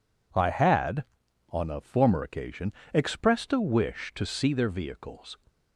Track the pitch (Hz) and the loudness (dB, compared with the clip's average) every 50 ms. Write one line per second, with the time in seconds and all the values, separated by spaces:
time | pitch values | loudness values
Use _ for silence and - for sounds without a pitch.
0 | _ _ _ _ _ _ - 95 90 87 - - 147 180 156 85 65 76 107 147 | _ _ _ _ _ _ 0 0 0 2 2 2 4 4 4 2 0 -2 -4 -6
1 | - _ _ _ _ _ _ _ _ _ - 82 85 80 76 76 _ _ - 123 | -8 _ _ _ _ _ _ _ _ _ -6 -6 -4 -4 -6 -8 _ _ 2 4
2 | 135 123 92 73 73 - - 80 64 62 - - 85 - - - - - - 160 | 6 6 4 2 -2 -6 -8 -8 -8 -8 -8 -6 -6 -6 -6 -8 -18 0 0 0
3 | 147 - - - - 220 233 - - _ 285 262 220 147 110 117 98 - - - | 0 0 -8 0 2 2 2 2 0 _ -2 0 0 2 2 2 2 2 -4 -8
4 | - - _ - 104 - - - - 143 147 127 120 110 87 92 82 71 - _ | -12 -12 _ -6 -6 -6 -2 0 0 0 2 2 0 -2 -2 -4 -6 -6 -8 _
5 | - - - - - - - _ _ _ _ _ _ _ _ | -12 -14 -14 -14 -18 -20 -20 _ _ _ _ _ _ _ _